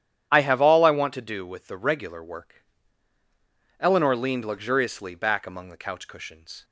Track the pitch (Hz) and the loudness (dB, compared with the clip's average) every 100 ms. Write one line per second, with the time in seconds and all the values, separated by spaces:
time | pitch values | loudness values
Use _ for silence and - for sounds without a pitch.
0 | _ _ _ 151 143 127 147 160 165 147 | _ _ _ 2 4 4 6 8 6 4
1 | 139 131 110 104 90 92 _ 95 120 156 | -2 -6 -8 -10 -8 -12 _ -6 -4 -4
2 | 90 85 82 85 _ _ _ _ _ _ | -8 -12 -12 -14 _ _ _ _ _ _
3 | _ _ _ _ _ _ _ _ 175 190 | _ _ _ _ _ _ _ _ 2 4
4 | 143 120 131 127 107 101 107 135 120 - | 4 2 -2 -4 -4 -8 -2 0 0 -6
5 | 95 87 110 104 - 90 90 85 - 90 | -12 -4 -2 -2 -4 -14 -16 -12 -10 -10
6 | - 98 - 80 80 - _ | -14 -16 -18 -18 -20 -20 _